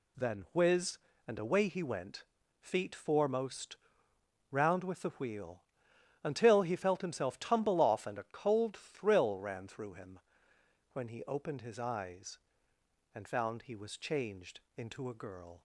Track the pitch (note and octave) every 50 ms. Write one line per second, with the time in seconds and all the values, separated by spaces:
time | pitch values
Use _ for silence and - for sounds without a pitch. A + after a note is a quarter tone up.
0 | _ _ _ - B2 A#2 G#2+ G2+ F#2 _ _ E3+ F3 F3 F3+ F3+ F3+ - - -
1 | _ _ _ _ _ - A#2 A2 G#2+ A2+ E3 G3+ G#3+ F#3+ - F#3 E3+ B2+ A2+ F2+
2 | F2+ G2+ - - - _ _ _ _ _ _ _ _ - - F#3 F#3+ - - -
3 | - - D3+ D3+ D3 C#3 B2+ C3 C3+ C3 - - - _ - _ _ _ _ _
4 | _ _ _ _ _ _ _ _ _ _ C3+ C3+ D3 D#3+ F3+ F#3 F3+ F#3 F3 -
5 | - - - - C#3 A#2+ G#2+ G#2 F#2+ E2+ F2 - _ _ _ _ _ _ _ _
6 | _ _ _ _ - D3+ C3+ - A3 A#3 G#3+ G3+ F#3+ D#3+ F3+ E3 - F#3+ F#3 -
7 | - F3+ D#3 - D3 C3 - - - - A#3 A3+ G#3+ G#3+ F#3+ E3 D3+ A#2 G#2+ A2
8 | - G#2+ G2+ G#2 - _ - - - G3+ G#3+ A3+ A3+ A3 F#3+ - - - - -
9 | - G#3 G#3+ F#3 C#3 G#2+ G2+ F#2 G2 G2+ F#2+ F#2 F#2+ G2 - - A2 G2+ F2 F#2+
10 | F#2 F#2 F#2+ F#2+ _ _ _ _ _ _ _ _ _ _ _ _ _ _ _ C#3
11 | B2 A2 A#2 A#2 - - C#3 C#3+ _ E3+ D3 B2+ A2 A#2+ G2+ A#2+ A#2+ B2 A#2+ G#2+
12 | F#2+ F2+ F2 F2+ - - - _ _ _ _ _ _ _ _ _ _ _ _ _
13 | _ _ _ A2+ G2 - - B2+ A2+ A2+ A2+ A2+ - - A#2+ G2+ G#2 G2+ - -
14 | - - D#3+ C#3+ B2 G#2+ G2 F#2 F2+ - - - _ _ _ - A#2+ A2+ - -
15 | C3+ B2+ A#2 A2+ - A2 F#2+ F2+ F2 F2 F2 F2